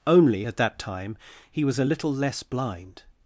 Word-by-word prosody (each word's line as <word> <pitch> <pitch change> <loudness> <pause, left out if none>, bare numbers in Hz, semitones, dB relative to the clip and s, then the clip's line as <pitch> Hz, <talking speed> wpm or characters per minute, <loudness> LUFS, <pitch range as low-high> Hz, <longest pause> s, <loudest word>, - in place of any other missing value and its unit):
Only, 155 - +7
at 115 - -6
that 115 -3 +1
time, 100 +2 -8 0.3
he 150 -1 -1
was 135 0 +1
a 135 - +3
little 155 +2 0
less 140 -1 -2
blind. 95 -9 -7
125 Hz, 185 wpm, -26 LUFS, 105-140 Hz, 0.3 s, Only